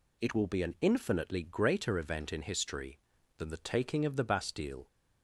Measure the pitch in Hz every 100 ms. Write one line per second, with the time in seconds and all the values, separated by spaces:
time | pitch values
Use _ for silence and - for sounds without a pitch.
0 | _ _ 117 110 98 98 87 - 190 240
1 | - 90 - 92 82 - 107 202 - 92
2 | 78 78 76 80 78 90 - 69 67 -
3 | _ _ _ _ 80 80 - 120 127 151
4 | 151 139 117 98 - - 71 65 - _
5 | _ _